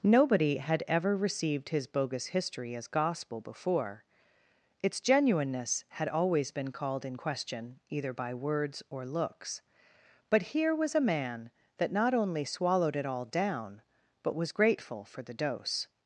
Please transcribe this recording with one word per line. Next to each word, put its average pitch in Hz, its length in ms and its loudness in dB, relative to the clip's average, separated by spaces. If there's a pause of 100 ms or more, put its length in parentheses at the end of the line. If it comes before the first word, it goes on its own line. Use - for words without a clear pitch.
Nobody 208 540 6
had 156 300 0
ever 170 280 2
received 160 540 -2
his 147 160 0
bogus 131 420 -2
history 127 480 -4
as 117 120 -10
gospel 156 520 -2
before; 117 640 -2 (760)
its - 180 -2
genuineness 156 880 2
had - 200 -4
always 160 420 0
been 139 200 -6
called 135 340 -4
in 127 120 -8
question 123 760 -8
either 139 240 -4
by 123 200 -6
words 143 560 -2
or 131 160 -8
looks; - 560 -6 (680)
but 214 140 4
here 320 300 2
was 311 220 0
a 302 60 6
man 127 500 0 (280)
that 175 120 2
not 233 240 2
only 180 300 0
swallowed 175 500 2
it 143 100 -2
all 127 200 -4
down, 117 560 -2 (420)
but 147 140 0
was 165 160 -2
grateful 202 520 2
for - 200 -12
the 120 100 -12
dose. 120 540 -4 (200)